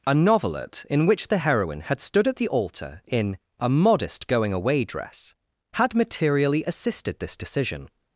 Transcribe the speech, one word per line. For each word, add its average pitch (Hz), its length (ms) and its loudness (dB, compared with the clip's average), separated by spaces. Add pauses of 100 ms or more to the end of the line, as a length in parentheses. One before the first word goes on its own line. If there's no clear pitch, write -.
A 135 80 2
novelette 147 720 2
in 147 180 2
which 196 220 2
the 202 100 0
heroine 110 440 0
had 135 200 -4
stood 202 280 2
at - 80 -2
the 233 120 -2
altar 87 580 -4
in 104 300 -2 (220)
"a 123 100 -2
modest 160 580 2
going 110 260 0
away 113 320 0
dress" - 480 -10 (400)
had 240 220 0
materially 151 720 2
assisted - 540 -4
this - 160 -8
decision. 76 540 -4 (260)